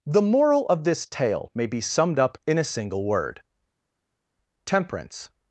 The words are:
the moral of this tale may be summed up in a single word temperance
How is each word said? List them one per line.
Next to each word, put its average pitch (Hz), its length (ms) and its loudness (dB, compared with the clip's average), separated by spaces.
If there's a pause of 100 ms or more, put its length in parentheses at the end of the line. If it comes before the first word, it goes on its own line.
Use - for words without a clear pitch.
the 185 180 4
moral 285 440 4
of 165 160 0
this 165 220 0
tale 107 480 -4
may 117 140 -2
be 117 120 -4
summed 160 380 0
up 131 300 0
in 156 100 2
a 160 60 0
single 101 420 -4
word 92 380 -2 (1200)
temperance 180 640 -4 (220)